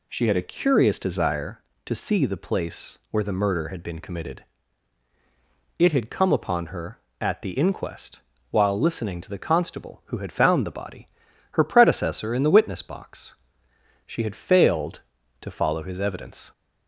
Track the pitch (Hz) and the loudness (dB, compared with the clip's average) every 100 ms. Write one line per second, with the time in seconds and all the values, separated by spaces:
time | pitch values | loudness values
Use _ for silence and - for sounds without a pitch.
0 | _ - 117 92 - - 269 262 120 - | _ -2 0 0 -2 -4 2 4 4 2
1 | 95 87 78 76 76 117 _ _ - 113 | -4 0 0 0 -6 -12 _ _ -8 -8
2 | - 208 120 92 - 101 85 - - - | -2 0 0 -2 -2 -2 -2 -8 -14 -18
3 | _ 107 101 92 101 87 78 90 87 80 | _ -2 -2 0 0 0 -4 -6 -8 -8
4 | - 87 71 67 - _ _ _ _ _ | -6 -6 -6 -10 -16 _ _ _ _ _
5 | _ _ _ _ _ _ _ _ 170 135 | _ _ _ _ _ _ _ _ 4 4
6 | - - 190 139 - 87 85 90 85 - | -2 0 2 2 0 -4 -4 -8 -8 -12
7 | _ _ 104 90 95 123 175 185 - 101 | _ _ -4 -4 -4 0 0 0 -8 -8
8 | - - _ _ _ 110 101 101 156 - | -18 -20 _ _ _ 2 2 2 0 0
9 | 107 87 90 98 - 165 175 - - - | -6 -6 -8 -10 0 0 0 -8 -12 -18
10 | _ 101 95 - 139 170 92 - - - | _ -6 -6 0 2 2 -2 -6 -12 -16
11 | - _ _ _ _ - 156 233 214 - | -20 _ _ _ _ -2 4 6 6 4
12 | 82 - 110 123 147 190 - 87 - - | -2 -2 -4 0 6 6 4 -8 -8 -12
13 | - - - - _ _ _ _ _ _ | -12 -18 -18 -20 _ _ _ _ _ _
14 | _ - 110 - - 185 135 82 73 - | _ -4 -4 -6 2 6 6 4 -4 -10
15 | _ _ _ _ - - 80 80 80 92 | _ _ _ _ -14 -2 0 0 -4 -4
16 | 101 71 64 - - _ _ _ | -4 -4 -12 -14 -18 _ _ _